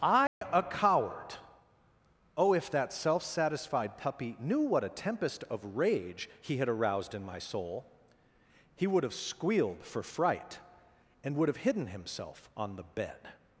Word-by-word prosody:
I 270 +3 +5
a - - +6
coward! - - +3 1.0
Oh, 195 +2 +6
if 170 - +1
that 140 -4 +1
self 160 +2 +2
satisfied 155 -9 0
puppy 125 -4 -4
knew 235 - +1
what 295 - +3
a - - -3
tempest 215 +3 -3
of 100 -1 -7
rage 90 0 +1
he 150 -5 -2
had 135 0 +1
aroused 110 -5 +1
in 105 -2 -7
my 90 -2 -9
soul 85 0 -6 0.9
he 185 - 0
would 185 -2 +4
have - - -2
squealed - - 0
for - - -5
fright - - 0 0.7
and 140 +1 -3
would 160 +2 +4
have 145 - +1
hidden 265 +2 +1
himself 95 -1 -10
on 105 -3 -5
the 95 - -10
bed. 85 - -6
135 Hz, 155 wpm, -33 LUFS, -, 1.0 s, a